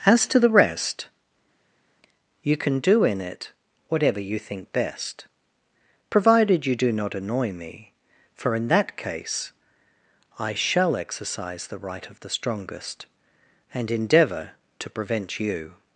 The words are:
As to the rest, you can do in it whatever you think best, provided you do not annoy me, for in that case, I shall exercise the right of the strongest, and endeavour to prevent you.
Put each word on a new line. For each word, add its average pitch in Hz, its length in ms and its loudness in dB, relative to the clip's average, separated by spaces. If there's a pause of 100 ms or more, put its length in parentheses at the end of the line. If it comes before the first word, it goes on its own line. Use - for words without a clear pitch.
As 226 240 6
to - 120 4
the 233 100 6
rest, 117 580 2 (1300)
you 147 160 0
can 135 220 0
do 208 240 4
in 101 180 2
it - 300 -10 (360)
whatever 139 320 2
you 101 180 -4
think 98 360 -10
best, - 520 -6 (840)
provided 202 560 4
you 127 100 0
do 123 160 2
not 104 220 -2
annoy 104 400 -2
me, 87 400 -14 (420)
for 117 180 -2
in 113 140 -2
that 185 300 2
case, - 560 -8 (840)
I 110 140 -4
shall 165 460 0
exercise 90 680 -8
the 101 100 -10
right 92 320 -10
of 104 100 -20
the - 100 -14
strongest, - 760 -6 (680)
and 117 180 -4
endeavour 110 600 2 (280)
to - 100 -10
prevent 104 500 -4
you. 90 360 -4 (200)